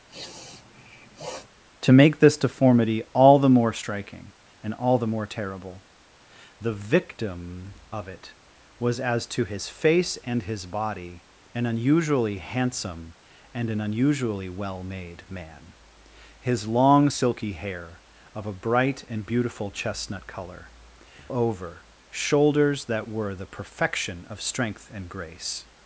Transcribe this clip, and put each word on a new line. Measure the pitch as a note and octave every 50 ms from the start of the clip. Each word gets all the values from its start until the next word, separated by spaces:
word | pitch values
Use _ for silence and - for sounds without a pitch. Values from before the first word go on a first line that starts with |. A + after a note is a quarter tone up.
| _ _ - - - - - - - - - - - - - - - - - - - - - - - - - - - - _ - - - _ _ -
To | - B2+
make | C3+ C#3+ D#3+ D3+ -
this | D3+ D3 -
deformity | - - B2+ - - C3+ B2+ B2 A#2 A2+ A2 A2 A2 - - _
all | B2+ C3 C#3 C#3 C#3+
the | C#3 C3+
more | B2+ B2 A#2 A2+
striking | G#2+ - - - G#2 G2+ G2 - - - F2 G2 - _ _ - - -
and | - G#2+ -
all | - B2 B2+ B2+ A#2+
the | A#2
more | A2 A2 A2 G#2+
terrible, | G#2 - - G#2 F#2+ F#2+ F#2+ F#2 F#2 F2+ F#2+ _ _ _ _ _ _ _ _ _ _ - - - - - _
the | G#2 A#2 A2
victim | G2+ G2+ G#2 C#3 F#3 F#3 - - - A2+ G2+ F2+ F2 F2 F2 F2+ F2+ F#2 G2+ G2 - - -
of | G#2 G#2+ F#2+
it | F#2+ F#2 - - - - _ _ _ _ _ _ _ _ -
was | A#2+ A#2+ A#2+ A#2+
as | B2+ B2 A#2+ A#2 - -
to | - - A#2
his | - G#2 G2 - -
face | - - - D#3 E3 F3+ F3 - - - -
and | B2+ A#2+ B2
his | G#2 A2 A2+ G2+ F2+
body | F2+ F#2+ G#2 A2 G#2+ G#2 F#2 F2 F2 F2 E2+ _ _ _ _ _ _ _
an | A#2+ A#2+
unusually | A#2+ A2+ A2+ A#2 C3+ D3+ E3+ E3 D3+ D3 C3 A#2 G#2 G2+
handsome | F#2+ E2+ - G2 B2+ B2+ B2+ B2 - - G2 E2 E2 E2 E2 E2 _ _ - - - - - -
and | A#2+ A#2 A2
an | A2 G#2+
unusually | G#2+ G#2 G#2+ A2+ C3 D3 D3 C3 B2+ A2+ G#2 G2 F#2+ F#2
well | F2+ F#2+ G2+ G2 F#2+ F#2 F#2
made | F#2 F#2+ F#2+ F2+ E2+ E2+ - - -
man. | F#2+ F2+ E2+ D#2 D#2 C#2+ C2+ E2 - _ - - _ _ - - - - - - - _
His | - B2 B2 G#2+ G2+ G#2+
long | A2+ A#2+ C3 C3+ C#3+ C#3+ C#3+
silky | C#3+ - - C3 B2 A2+ - - G#2 F#2+
hair, | D#2 G2+ G2+ F#2 F2 E2+ E2+ F2+ - _ _ _ - - - _
of | G#2+ F#2+
a | G#2+ G2
bright | F2+ - A2+ A#2 B2 B2+ C3+ C3 - - -
and | A2+ G#2+ G2+
beautiful | A2 A#2 B2 A#2+ A#2 - - G#2+ G2+
chestnut | - - - A2+ G2 - - - G#2 F#2 -
color, | - - - F#2 F2 F2 E2+ F2 - - - - - - - - - - - - -
over | C#3 B2 A#2 A#2 A2 F2 F#2 E2+ F2+ - - - _ _ _ _
shoulders | - - - - D3+ C#3+ D3 D3+ C3+ D3 D3 C#3+ C#3+ C3+ -
that | - A2+ G#2+ G#2+ A#2
were | G#2+ A2 G#2+ G2+ G2
the | F#2 F#2+
perfection | - - - G2+ - - - E3 D#3 - - - - F#2 E2+ F2+ -
of | G#2+ -
strength | - - - - B2 A2 G2 - - -
and | A2+ G2+ F#2 E2+
grace. | E2+ F#2+ E2+ D#2+ E2 - - - - - - - _ _ _